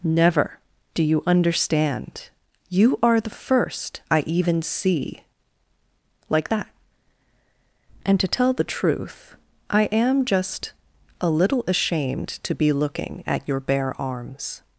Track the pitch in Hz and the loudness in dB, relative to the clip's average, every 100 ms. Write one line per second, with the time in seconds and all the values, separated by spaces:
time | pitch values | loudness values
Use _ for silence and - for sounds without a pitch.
0 | 165 160 170 165 - - _ _ _ - | 2 4 4 4 0 -6 _ _ _ -2
1 | 156 156 180 180 170 165 - 151 151 120 | 2 2 4 4 4 0 0 0 0 -2
2 | - - - _ _ _ _ 180 226 285 | -8 -16 -20 _ _ _ _ 4 4 4
3 | 240 226 220 - - 262 156 - - - | 2 2 -2 -12 0 0 0 -6 -12 -14
4 | _ 160 - 170 175 165 165 - 190 165 | _ 0 2 0 2 0 -2 -2 0 0
5 | - - _ _ _ _ _ _ _ _ | -4 -10 _ _ _ _ _ _ _ _
6 | _ _ _ 160 156 220 - _ _ _ | _ _ _ -4 0 -4 -4 _ _ _
7 | _ _ _ _ _ _ _ _ _ - | _ _ _ _ _ _ _ _ _ -6
8 | - 196 185 - 254 254 - - 180 - | 0 2 2 2 0 2 -2 0 0 0
9 | 175 - - - _ _ _ 208 214 220 | -6 -12 -20 -20 _ _ _ 0 2 0
10 | 240 277 262 190 190 - - _ _ _ | 2 0 2 0 -2 -8 -12 _ _ _
11 | _ _ 170 156 190 262 202 180 - 165 | _ _ -2 2 2 2 0 -2 -2 -2
12 | 135 127 - - - 139 151 143 147 - | -2 -4 -6 -10 -8 0 2 2 0 -4
13 | - - - 143 - 135 131 135 135 - | -8 -8 -4 -4 -2 -4 0 0 -2 -4
14 | 135 127 120 131 - - _ | -6 -6 -10 -12 -12 -14 _